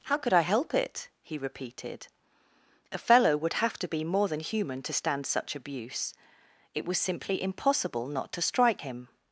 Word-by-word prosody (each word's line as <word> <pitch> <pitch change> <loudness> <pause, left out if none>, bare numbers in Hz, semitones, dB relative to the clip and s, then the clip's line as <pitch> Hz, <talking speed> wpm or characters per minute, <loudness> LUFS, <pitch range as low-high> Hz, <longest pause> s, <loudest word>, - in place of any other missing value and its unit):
"How 285 - +2
could 260 -9 -1
I 175 - +9
help 215 - +1
it?" - - -1
he 155 - -7
repeated. 135 -3 -8 0.8
"A - - -3
fellow 235 -10 +7
would 165 +2 -1
have 230 0 +1
to 180 - -2
be 160 -2 -3
more 195 +5 +2
than 155 -4 -3
human 155 -6 -3
to - - -5
stand 140 0 0
such - - -1
abuse. 130 -3 -5 0.6
It - - -3
was 180 +1 0
simply 190 +1 -1
impossible 190 - 0
not 135 -2 -5
to 175 - -4
strike 240 +2 +4
him." 125 -3 -9
170 Hz, 180 wpm, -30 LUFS, 140-220 Hz, 0.8 s, I